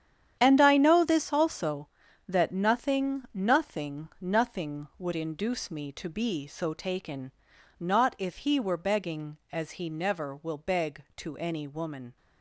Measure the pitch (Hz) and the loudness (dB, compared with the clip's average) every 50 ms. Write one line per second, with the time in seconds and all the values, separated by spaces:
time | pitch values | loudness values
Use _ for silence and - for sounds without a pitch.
0 | _ _ _ _ _ _ _ _ 240 269 269 269 285 285 285 285 277 302 330 349 | _ _ _ _ _ _ _ _ 6 6 8 8 8 8 8 8 8 8 8 6
1 | 339 285 320 320 - - 302 294 320 330 - - 185 156 151 143 147 _ _ _ | 6 4 2 2 2 0 2 2 2 2 0 -4 -4 -4 -4 -6 -10 _ _ _
2 | _ _ _ _ _ - 180 180 170 - - 190 196 214 240 247 - 277 269 269 | _ _ _ _ _ -2 2 2 2 2 0 0 2 2 0 0 0 -2 0 0
3 | 269 277 269 277 262 - - 196 190 220 254 311 302 - - 156 147 147 143 143 | 0 -2 -4 -6 -8 -10 -8 -4 2 4 4 2 2 -2 -6 -6 -6 -6 -8 -10
4 | 160 - _ - 185 180 196 220 240 - _ 202 160 147 147 147 147 - _ - | -10 -12 _ -10 -6 0 2 2 0 0 _ -8 -6 -6 -8 -10 -12 -14 _ -8
5 | 185 180 170 165 160 160 156 151 196 233 247 - - - 165 151 147 143 139 - | -6 -4 -4 -4 -4 -6 -6 -4 -4 -4 -4 -6 -8 -10 -8 -8 -8 -10 -10 -10
6 | - 175 156 202 233 240 190 147 139 143 - - 185 160 156 - - 190 185 185 | -12 -8 -6 -4 -4 -2 -2 -4 -6 -10 -8 -6 -6 -6 -6 -6 -6 -6 -6 -6
7 | - - 143 135 127 131 _ _ _ _ _ _ _ _ _ _ 170 175 190 220 | -6 -8 -10 -10 -10 -12 _ _ _ _ _ _ _ _ _ _ -4 0 2 2
8 | 254 254 - - 196 180 - - - 285 294 277 226 190 180 165 170 196 208 214 | 2 0 -2 -4 -8 -8 -6 -6 -2 0 0 0 0 -2 -2 -2 0 -2 -2 -2
9 | 185 175 160 151 151 147 151 _ _ _ - 165 160 - - - 175 165 156 156 | -2 -6 -8 -6 -8 -10 -12 _ _ _ -6 -6 -6 -8 -8 -8 -8 -6 -4 -2
10 | 175 196 202 175 151 139 139 147 160 160 151 147 _ - 185 180 160 156 151 - | -2 -2 -2 -2 -4 -8 -8 -8 -8 -8 -8 -6 _ -2 -2 0 -2 -2 -6 -12
11 | - _ _ - - 165 143 - 160 170 165 156 147 139 143 156 165 160 147 135 | -20 _ _ -12 -10 -10 -8 -6 -6 -4 -4 -6 -8 -8 -6 -6 -6 -6 -8 -10
12 | 127 120 127 _ _ _ _ _ | -12 -16 -18 _ _ _ _ _